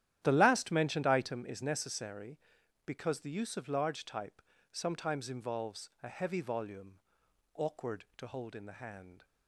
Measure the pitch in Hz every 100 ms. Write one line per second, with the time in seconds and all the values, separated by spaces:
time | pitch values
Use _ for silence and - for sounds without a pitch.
0 | _ _ - 139 220 254 - 160 156 156
1 | 139 131 127 123 120 120 135 151 - -
2 | 107 101 107 151 _ _ _ _ - 135
3 | 170 143 143 165 226 - 135 139 156 147
4 | - 113 104 - _ _ _ - 170 170
5 | 160 147 120 127 113 117 113 101 - _
6 | 120 - 185 185 131 117 104 98 95 95
7 | _ _ _ _ _ - 156 - 127 104
8 | - - 117 131 117 107 101 95 120 101
9 | 92 90 - _